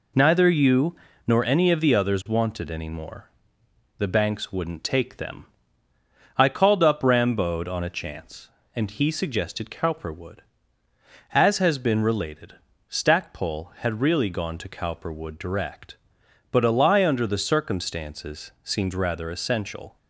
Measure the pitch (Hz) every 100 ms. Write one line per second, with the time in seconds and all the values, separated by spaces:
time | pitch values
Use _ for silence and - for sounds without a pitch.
0 | _ 135 143 170 180 160 135 127 156 -
1 | - _ - 117 110 147 180 165 156 110
2 | 95 98 104 110 113 110 78 80 80 80
3 | 80 - - _ _ _ _ _ _ _
4 | 101 107 107 104 - 92 85 82 - 131
5 | 127 - 80 - - _ _ _ _ _
6 | _ _ _ - 135 - 196 202 160 147
7 | 131 123 120 110 87 82 87 90 87 -
8 | 78 73 - - - _ _ 120 104 -
9 | 147 156 170 113 85 - 113 - 165 156
10 | 85 78 85 - _ _ _ _ _ _
11 | _ - _ 135 143 202 180 139 120 110
12 | 110 113 80 76 87 - _ _ _ -
13 | - 170 - - 85 78 82 - 120 107
14 | 139 165 104 90 82 82 - - 87 82
15 | 85 78 80 78 90 98 76 - - -
16 | _ _ _ _ _ 123 117 117 151 202
17 | 180 127 113 101 - 151 151 92 - 85
18 | 76 76 78 76 - _ - - 95 92
19 | 92 82 82 87 - 117 101 - - _